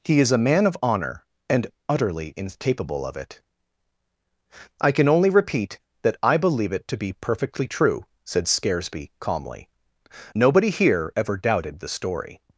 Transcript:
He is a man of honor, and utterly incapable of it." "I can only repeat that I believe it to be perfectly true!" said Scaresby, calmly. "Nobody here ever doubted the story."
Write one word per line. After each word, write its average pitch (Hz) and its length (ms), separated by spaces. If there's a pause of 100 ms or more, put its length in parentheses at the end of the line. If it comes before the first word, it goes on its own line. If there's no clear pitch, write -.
He 151 160
is 127 120
a 117 140
man 165 200
of 180 160
honor, 95 440 (220)
and 127 200 (200)
utterly 85 480
incapable 92 680
of 65 100
it." 69 240 (1400)
"I 143 100
can 139 160
only 170 220
repeat 185 500 (220)
that - 220
I 139 140
believe 131 360
it 95 140
to 127 100
be 101 160
perfectly - 540
true!" 107 380 (200)
said 90 220
Scaresby, 85 720
calmly. 69 500 (640)
"Nobody 143 360
here 104 480
ever 104 200
doubted 95 440
the - 80
story." - 520 (160)